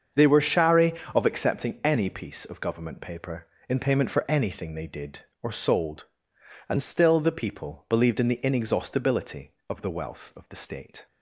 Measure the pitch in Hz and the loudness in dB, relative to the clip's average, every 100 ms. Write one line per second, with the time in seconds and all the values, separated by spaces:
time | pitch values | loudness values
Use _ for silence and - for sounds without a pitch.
0 | _ - 151 147 147 180 165 165 165 165 | _ 4 6 6 4 4 4 6 4 0
1 | - - 113 - 123 - 120 107 151 139 | -2 0 2 2 0 0 -6 -2 0 0
2 | 95 - 73 - - - 90 85 82 69 | -2 -4 -8 -6 -6 -6 -6 -6 -10 -10
3 | - 85 - 82 - _ - 127 139 139 | -12 -10 -10 -10 -12 _ -4 -2 2 0
4 | 120 - - 151 107 - 82 80 80 76 | 2 0 0 0 0 -4 -8 -8 -8 -8
5 | 71 - _ _ 117 - - 104 80 76 | -10 -12 _ _ -4 -2 2 0 0 -8
6 | - _ _ _ - - - 139 - - | -20 _ _ _ -20 -20 -4 2 2 4
7 | 170 160 156 160 104 - 73 76 _ 113 | 4 4 2 -2 -6 -6 -12 -12 _ 2
8 | 120 110 120 120 135 131 110 95 - 135 | 4 4 0 0 0 -2 0 -2 0 -2
9 | 131 113 - 71 69 _ _ 95 98 82 | 0 0 -4 -10 -14 _ _ -8 -6 -6
10 | 65 60 - - - 80 - 69 - - | -8 -10 -18 -20 -10 -6 -6 -8 -12 -18
11 | - _ | -20 _